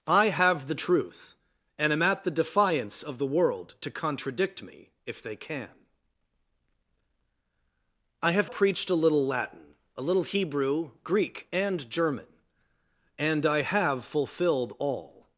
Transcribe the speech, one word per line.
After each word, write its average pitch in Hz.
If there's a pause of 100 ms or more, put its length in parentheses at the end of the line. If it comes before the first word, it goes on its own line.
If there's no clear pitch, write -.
I 202
have 175
the 147
truth, 135 (420)
and 151
am 156
at 185
the 175
defiance 156
of 131
the 139
world 135
to 139
contradict 151
me, - (160)
if -
they 110
can. 123 (2500)
I 170
have 202
preached 196
a 180
little 151
Latin, 123 (220)
a 123
little 175
Hebrew, 147 (140)
Greek, 175
and 180
German; 151 (920)
and 151
I 151
have 143
fulfilled 139
all. 117 (120)